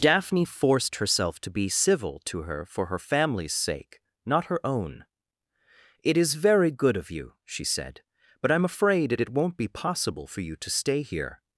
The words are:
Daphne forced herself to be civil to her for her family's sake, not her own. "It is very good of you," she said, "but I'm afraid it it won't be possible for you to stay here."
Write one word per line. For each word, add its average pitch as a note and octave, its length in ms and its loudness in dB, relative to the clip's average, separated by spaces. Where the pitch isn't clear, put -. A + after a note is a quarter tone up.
Daphne F3 440 4
forced - 500 2
herself - 460 0
to F#2+ 100 -8
be G2 180 -2
civil G#2 560 0
to F2 160 -4
her D#2 240 -6
for F#2+ 220 -4
her F2+ 100 -2
family's B2+ 560 -2
sake, - 480 -6
not D3+ 200 0
her F3 180 -4
own. G#2+ 420 -4
"It D#3 140 2
is E3 160 2
very F3+ 380 4
good B2+ 260 2
of E2+ 140 -6
you," C#2+ 240 -8
she - 180 -10
said, - 380 -6
"but C3+ 100 0
I'm E3+ 140 4
afraid F3+ 460 2
it A#2 100 0
it A2 100 0
won't D#3 260 0
be A2+ 120 -4
possible G#2+ 580 -4
for - 160 -10
you D#2+ 160 -6
to - 140 -10
stay C#3+ 320 0
here." D#2 400 -6